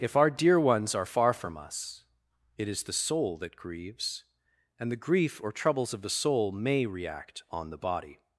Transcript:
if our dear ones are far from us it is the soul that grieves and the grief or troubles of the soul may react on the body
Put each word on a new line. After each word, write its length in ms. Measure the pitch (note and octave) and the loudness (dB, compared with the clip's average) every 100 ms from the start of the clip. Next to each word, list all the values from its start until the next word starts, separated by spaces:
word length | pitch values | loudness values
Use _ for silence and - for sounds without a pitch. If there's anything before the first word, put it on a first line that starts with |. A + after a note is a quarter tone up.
if 140 | A#2+ | 2
our 160 | C#3 D3+ | 4 4
dear 280 | C3+ E3 F3 | 6 6 6
ones 360 | C#3+ A2 G#2+ | 6 4 2
are 100 | G#2 | -2
far 300 | F#2 - A#2+ | 0 4 4
from 240 | A#2+ F2+ D#2 | 2 -8 -10
us 480 | D2 - - - _ _ _ _ _ - | -12 -12 -12 -16 _ _ _ _ _ -6
it 140 | G#2 | -4
is 140 | G2 | -4
the 80 | - | -4
soul 420 | - - D#3+ A2+ D#2+ | -4 -2 0 0 -2
that 180 | E2+ | -8
grieves 720 | - F2 E2+ F2+ A#2 - - _ _ _ _ _ _ | -10 -10 -8 -10 -8 -8 -8 _ _ _ _ _ _
and 120 | A#2 | -6
the 60 | A#2+ | -4
grief 460 | C#3+ F#3 D#3 - | 2 2 2 -2
or 80 | G#2+ | -8
troubles 400 | - D#3+ C3+ B2 | 0 0 2 -2
of 80 | G#2+ | -4
the 80 | G2 | -4
soul 440 | - D3+ C3 G2+ | -2 2 2 2
may 340 | G2 A#2+ C#3 A#2 | 0 0 0 0
react 560 | F#2 E2+ D2+ - - _ | -4 -6 -8 -12 -18 _
on 200 | E2+ D#2+ | -8 -8
the 60 | D2+ | -6
body 440 | F#2 F2 D2+ C#2+ _ | -4 -4 -6 -20 _